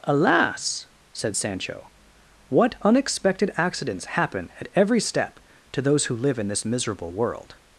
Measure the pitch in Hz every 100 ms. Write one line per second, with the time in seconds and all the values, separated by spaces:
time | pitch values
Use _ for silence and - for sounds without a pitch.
0 | - 143 - - - - - - - _
1 | _ - 113 101 113 95 - - - _
2 | _ _ _ _ _ 139 233 - 202 247
3 | 269 - 190 185 190 - 175 - 135 95
4 | - - 160 98 82 - - 170 202 233
5 | - 147 101 - _ - _ - 135 147
6 | - 117 139 120 101 101 107 123 120 101
7 | 85 90 113 - - - _